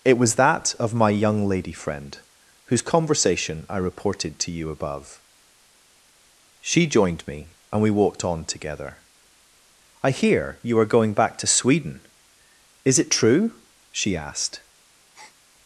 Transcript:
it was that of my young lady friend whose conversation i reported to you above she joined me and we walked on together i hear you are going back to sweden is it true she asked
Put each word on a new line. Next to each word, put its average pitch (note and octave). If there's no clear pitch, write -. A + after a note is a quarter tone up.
it B2+
was A#2+
that C#3+
of A#2
my A2
young G#2
lady F2+
friend C#2+
whose A#2+
conversation G#2+
i G2+
reported F2+
to -
you D#2+
above C#2+
she -
joined F#2
me D2+
and G#2+
we G#2+
walked G2+
on E2
together D2
i C3+
hear B2+
you A#2
are A2
going A2+
back A2
to G#2
sweden A#2
is C3
it -
true E3
she -
asked -